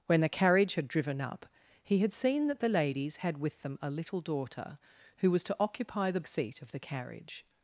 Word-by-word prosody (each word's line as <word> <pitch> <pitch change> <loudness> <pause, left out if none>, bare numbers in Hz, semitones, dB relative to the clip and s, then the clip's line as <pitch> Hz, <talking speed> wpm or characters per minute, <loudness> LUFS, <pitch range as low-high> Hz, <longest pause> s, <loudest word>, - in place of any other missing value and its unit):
When 165 -2 +6
the 160 - +4
carriage 190 +3 +5
had 165 -6 -1
driven 145 0 -1
up, 135 - -7 0.4
he 200 -1 +3
had 210 0 +2
seen 280 +3 +2
that 285 -2 -1
the 230 - +2
ladies 145 -6 0
had 170 -5 -3
with 155 0 -4
them 140 -1 -7
a 145 - -4
little 165 +5 -4
daughter 145 -2 -6 0.4
who 185 -1 +4
was 180 -1 +3
to 200 - -2
occupy 210 -2 -1
the 185 0 -1
seat 115 +7 -4
of 125 - -16
the 140 - -7
carriage. 130 -3 -10
165 Hz, 210 wpm, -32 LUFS, 145-200 Hz, 0.4 s, When